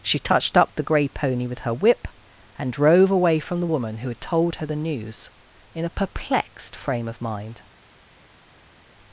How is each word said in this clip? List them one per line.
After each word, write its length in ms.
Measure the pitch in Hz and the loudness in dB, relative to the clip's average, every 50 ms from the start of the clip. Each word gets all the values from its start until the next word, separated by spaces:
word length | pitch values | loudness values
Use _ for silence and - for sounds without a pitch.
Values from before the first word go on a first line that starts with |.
| - | -2
She 140 | - - | -2 -2
touched 400 | 143 - - 190 135 - - - | -2 0 2 2 2 2 4 4
up 200 | 180 170 - - | 4 4 4 0
the 120 | - 139 - | -6 -2 2
gray 180 | 160 147 147 | 2 2 2
pony 380 | 135 - - - 135 131 123 123 | 0 -2 -2 -2 -2 0 -2 -2
with 140 | 120 123 - | -4 -6 -6
her 160 | - 120 117 | -4 -4 -2
whip, 320 | 131 185 226 240 - - - - - - - - - - - - | 2 4 4 4 2 -2 -14 -14 -16 -20 -20 -20 -20 -20 -20 -10
and 160 | - 139 127 120 | -6 -6 -4 0
drove 380 | 139 147 151 170 185 190 190 | 4 6 6 8 8 6 6
away 280 | 196 185 180 170 165 156 | 4 4 4 4 2 2
from 200 | - - 180 175 | 0 -2 -4 -2
the 100 | 175 | 0
woman 300 | 170 160 135 117 110 110 | 0 0 -2 -2 -4 -6
who 100 | 107 120 | -6 -6
had 140 | 131 117 - | -6 -6 -8
told 340 | - - 175 165 170 170 170 | -6 -2 0 2 2 0 -2
her 100 | - 160 | -4 -6
the 100 | 147 151 | -4 -4
news, 520 | 151 156 165 156 120 107 110 110 - - - - - - - - - - - - | -4 -2 -4 -4 -4 -6 -8 -10 -10 -12 -12 -14 -20 -20 -20 -20 -20 -20 -12 -8
in 80 | 165 165 | -6 -6
a 120 | 170 - | -4 -2
perplexed 840 | - 196 - - - - - 277 - - - - - - - - | -2 -4 -2 -4 -10 -4 -2 -2 -2 -2 -6 -8 -8 -6 -6 -6
frame 320 | - - - 127 120 117 117 | -6 -6 -4 -4 -2 -4 -6
of 120 | 113 - | -8 -6
mind. 420 | 120 113 110 101 104 110 117 - - - - - - _ - - - - - - - - - - _ _ - - - - - - - - - - - - | -6 -6 -6 -6 -8 -12 -14 -16 -20 -20 -20 -20 -20 _ -20 -20 -20 -20 -20 -20 -20 -20 -20 -20 _ _ -20 -20 -20 -20 -20 -20 -20 -20 -20 -20 -20 -20